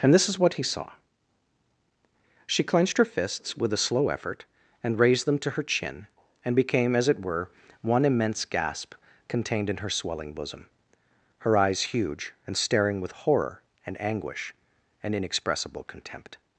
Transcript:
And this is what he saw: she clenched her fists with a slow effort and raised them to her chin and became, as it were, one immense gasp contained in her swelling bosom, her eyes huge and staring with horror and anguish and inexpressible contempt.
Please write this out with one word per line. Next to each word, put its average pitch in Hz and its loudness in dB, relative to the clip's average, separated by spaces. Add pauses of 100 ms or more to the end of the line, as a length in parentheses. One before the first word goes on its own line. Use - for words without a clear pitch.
And 135 8
this 185 6
is 190 -6
what 180 4
he 147 -4
saw: - -6 (1600)
she - 0
clenched 180 4
her 233 6
fists - -4
with 110 0
a 104 0
slow 127 0
effort - -6 (380)
and 117 -2
raised 120 6
them 143 2
to 143 -4
her 151 -4
chin 78 -6 (360)
and 123 -2
became, 123 4
as 123 2
it 139 0
were, 90 -4 (320)
one 120 2
immense 117 2
gasp - -4 (320)
contained 110 -2
in 95 -4
her 95 -6
swelling 78 -6
bosom, 73 -10 (760)
her 113 2
eyes 98 2
huge 82 -4 (140)
and 101 -6
staring 104 0
with 90 -6
horror 107 0 (240)
and 98 -10
anguish 98 -6 (500)
and 107 -2
inexpressible 87 -4
contempt. - -16 (200)